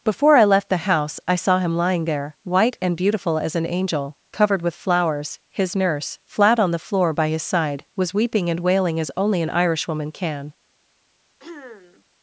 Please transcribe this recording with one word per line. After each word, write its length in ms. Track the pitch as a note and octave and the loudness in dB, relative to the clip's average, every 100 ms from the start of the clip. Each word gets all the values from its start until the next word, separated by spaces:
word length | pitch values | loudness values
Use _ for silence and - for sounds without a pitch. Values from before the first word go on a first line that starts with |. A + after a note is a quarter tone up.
Before 320 | - - D4+ | -2 2 6
I 100 | C#4+ | 6
left 240 | G#3 G3 - | 6 4 2
the 200 | F3+ D#3 | -4 0
house 300 | E3 D3 - - | 0 -2 -6 -2
I 80 | |
saw 240 | F3+ - F#3 | 0 2 2
him 180 | F3+ E3+ | 2 0
lying 280 | F3 F3 | 0 0
there, 300 | D#3+ D3 C#3+ - | -2 -4 -6 -10
white 340 | - F#3 A#3 - | -2 0 0 0
and 160 | F#3 E3+ | -4 0
beautiful 400 | F#3+ G#3 F3+ D#3 | 0 0 -2 -2
as 180 | E3 | -2
an 120 | E3 E3 | -2 -2
angel, 500 | F3 F#3+ D3+ C#3 - _ | -2 -2 -2 -6 -12 _
covered 300 | - G#3 F#3+ | -2 0 2
with 180 | E3+ - | -2 -4
flowers; 560 | - F3 E3+ D3 D3 - _ | -2 0 2 -2 -6 -12 _
His 260 | - F3+ F#3+ | -4 -2 0
nurse, 420 | F#3 D3 - - | 0 -2 -6 -14
flat 340 | _ - G#3 A3+ | _ 2 4 4
on 120 | F#3 | 2
the 140 | E3 | 0
floor 280 | - G3 F3 | -2 0 0
by 160 | D#3 D#3 | 0 0
his 140 | D#3 | -2
side, 420 | - F3+ D3+ C#3+ - | -2 -2 -2 -6 -8
was 200 | - F3+ | -4 -2
weeping 340 | G3+ A#3 G#3+ F3 | 0 0 0 -2
and 120 | E3+ | 0
wailing 380 | F3 F#3+ F3+ D#3+ | 2 2 2 -2
as 120 | D#3+ | -4
only 280 | - G#3 F#3 | -2 0 0
an 80 | D#3+ | 0
Irishwoman 600 | F3 F3 D#3+ - D3+ D3+ | 0 0 -2 -4 -6 -6
can. 440 | - F3 C#3+ C#3+ - _ _ _ _ _ _ _ _ D4+ D#4+ C4 G#3+ F3+ F#3+ _ _ | -6 -6 -6 -10 -16 _ _ _ _ _ _ _ _ -18 -16 -16 -20 -20 _ _ _